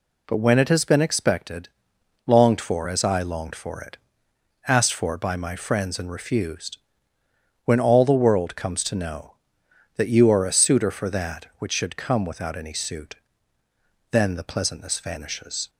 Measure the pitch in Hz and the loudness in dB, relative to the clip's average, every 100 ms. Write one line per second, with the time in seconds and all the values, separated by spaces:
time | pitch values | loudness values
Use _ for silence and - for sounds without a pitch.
0 | _ _ - 107 117 123 135 165 - 147 | _ _ -4 2 4 4 4 0 4 2
1 | 160 - - 90 - 85 - _ _ _ | 2 0 0 -2 -6 -14 -14 _ _ _
2 | _ _ - 120 120 107 - 87 82 92 | _ _ 6 8 8 4 -2 -4 -4 -2
3 | 101 95 90 82 80 - 82 82 - - | 0 -2 -2 -6 -8 -10 -12 -12 -14 -20
4 | _ _ _ _ _ _ - 127 113 - | _ _ _ _ _ _ 0 2 2 -2
5 | 90 87 98 90 87 92 - 110 95 90 | -6 -4 -4 -4 -6 -10 -4 -2 -2 -6
6 | 90 87 - 120 85 78 - - _ _ | -10 -12 -4 -4 -4 -8 -16 -18 _ _
7 | _ _ _ _ _ _ - 120 117 123 | _ _ _ _ _ _ 0 2 6 6
8 | 127 135 120 101 85 - 95 90 - 98 | 6 4 4 2 -2 -8 -8 -6 -6 -6
9 | 82 76 - _ _ _ _ _ _ - | -6 -10 -14 _ _ _ _ _ _ -4
10 | 110 117 117 101 92 - - 131 104 - | 2 6 6 6 2 0 4 2 2 -4
11 | 98 95 85 80 - _ 101 - 92 - | -6 -4 -6 -10 -18 _ -8 -6 -6 -10
12 | - 120 90 78 85 85 78 78 - 82 | -2 -2 -2 -6 -8 -8 -10 -10 -8 -10
13 | 73 - _ _ _ _ _ _ _ _ | -14 -20 _ _ _ _ _ _ _ _
14 | _ 113 101 87 - 104 92 78 87 - | _ 2 2 -2 -6 -4 -4 -6 -10 -8
15 | 87 80 76 - - - - | -8 -10 -10 -14 -10 -12 -10